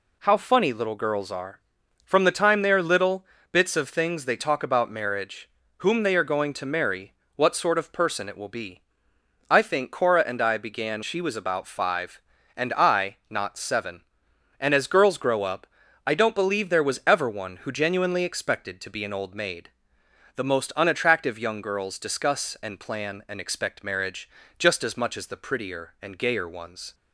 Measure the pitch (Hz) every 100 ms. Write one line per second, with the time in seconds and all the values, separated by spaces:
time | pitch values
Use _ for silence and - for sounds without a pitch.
0 | _ _ - 208 - 254 170 110 110 107
1 | 113 104 95 92 92 - _ _ _ _
2 | _ 190 185 175 208 208 196 196 165 180
3 | 185 190 _ _ _ 175 180 160 135 -
4 | 165 170 131 117 151 147 139 123 117 110
5 | 104 101 98 - - _ _ _ 185 233
6 | 208 180 147 147 147 139 135 160 123 92
7 | 95 _ _ - 156 - 175 165 - -
8 | 170 - 101 98 101 117 101 92 _ _
9 | _ _ _ _ _ 175 220 151 127 -
10 | 180 175 - 123 113 110 110 110 110 107
11 | 107 170 170 110 95 92 - - 92 87
12 | 90 - _ _ _ - 123 127 165 104
13 | 98 - _ 107 101 - - 120 92 87
14 | _ _ _ _ _ _ 139 143 135 185
15 | 202 175 127 110 95 95 _ _ _ _
16 | - 156 226 220 190 208 190 165 139 127
17 | - 196 131 101 95 92 139 123 156 185
18 | 180 180 175 - - 117 - 92 - 104
19 | 104 101 98 101 104 87 - _ _ _
20 | _ _ _ - 135 135 - - 170 151
21 | 170 160 135 110 113 107 104 101 95 -
22 | 107 - 147 139 - - 110 95 - 110
23 | 104 101 - 101 90 - 101 - 101 98
24 | 95 90 - - - _ 175 - 120 123
25 | 117 107 - 95 - 131 98 87 82 _
26 | 101 101 123 117 85 87 85 90 - _
27 | _